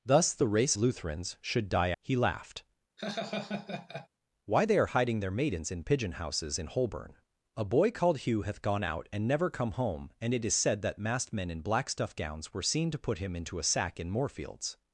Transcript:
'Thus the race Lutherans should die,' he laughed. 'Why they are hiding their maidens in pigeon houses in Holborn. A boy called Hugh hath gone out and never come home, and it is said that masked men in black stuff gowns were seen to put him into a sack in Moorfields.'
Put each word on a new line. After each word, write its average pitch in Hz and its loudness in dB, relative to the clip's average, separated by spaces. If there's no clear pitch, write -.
'Thus 139 6
the 135 2
race 110 4
Lutherans 90 0
should 110 -2
die,' 90 4
he 131 0
laughed. - 0
'Why 123 4
they 202 4
are 107 2
hiding 120 4
their 95 -2
maidens 101 -2
in 87 -6
pigeon 120 2
houses 78 -4
in 78 -4
Holborn. 95 -4
A 113 -2
boy 143 4
called 175 2
Hugh 110 0
hath 101 -6
gone 101 0
out 80 -4
and 104 -2
never 151 2
come 120 -2
home, 85 -4
and 117 0
it 117 0
is 101 2
said 104 2
that 95 -4
masked 113 -2
men 90 -2
in 82 -4
black 107 0
stuff - -4
gowns 78 -6
were 92 -6
seen 160 0
to 143 -6
put 107 -2
him 95 -4
into 85 -4
a 78 -4
sack - 0
in 85 -4
Moorfields.' 95 -4